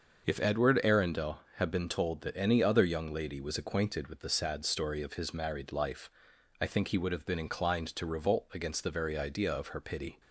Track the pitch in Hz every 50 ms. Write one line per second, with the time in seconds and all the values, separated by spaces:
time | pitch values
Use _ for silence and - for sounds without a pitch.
0 | _ _ _ _ _ - - - - 107 104 110 120 131 135 - - 110 107 107
1 | 92 87 80 82 78 76 78 - - _ - - 92 82 87 92 87 82 - -
2 | 90 82 82 73 - - - 90 101 104 120 120 87 101 113 117 98 85 - 80
3 | 80 78 76 78 78 71 69 69 67 76 73 - 71 - - 98 104 104 - 82
4 | 73 - 76 - - - - - 87 80 76 73 76 - - - 80 76 76 76
5 | 73 71 - - 82 76 - 80 80 80 76 71 67 - 71 73 73 69 - -
6 | - - _ - - - - _ _ _ _ _ - - - 107 95 - - 95
7 | 85 92 87 78 - - 90 82 80 78 - - 90 85 87 85 82 78 - -
8 | 90 82 80 80 76 98 101 - - _ - 87 80 80 80 - - 95 78 85
9 | 80 78 78 76 71 73 73 104 101 87 73 - - - - - - - - -
10 | 71 69 - _ _ _